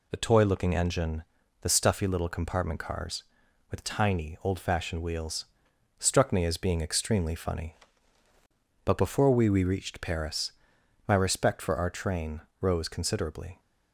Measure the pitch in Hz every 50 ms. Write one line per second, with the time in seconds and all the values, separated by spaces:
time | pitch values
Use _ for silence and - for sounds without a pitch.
0 | _ _ - - - - 117 110 107 101 92 - - 90 85 85 87 90 - 90
1 | 82 80 80 80 - _ _ _ _ _ _ _ - 87 - - - 107 95 -
2 | 104 95 92 87 85 85 - - 85 - - 92 90 85 80 - - - 80 82
3 | 82 85 - - - _ _ _ _ _ _ _ _ _ - - - - - -
4 | 107 104 95 87 78 76 85 - - 98 95 90 - - 87 82 - - - 82
5 | 85 85 82 80 80 80 - - - _ _ _ _ _ _ _ _ _ _ _
6 | - - - 143 131 - - 92 85 85 85 - - 95 87 82 80 - - -
7 | - - 117 98 82 80 82 - - 85 85 82 80 80 - _ - _ _ _
8 | _ _ _ _ _ _ _ _ _ _ _ _ _ _ _ _ _ - 95 -
9 | 95 - - - 139 139 127 120 113 107 98 95 92 90 95 - - - - -
10 | - - 85 80 78 73 - - - - _ _ _ _ _ _ _ _ _ _
11 | _ - 104 95 95 92 - - - 117 - - - - 80 67 87 90 - -
12 | - 101 92 85 80 78 76 76 - _ _ _ - 95 90 82 80 - - -
13 | 87 - - 101 92 78 - - 85 85 - _ _ _ _ _ _ _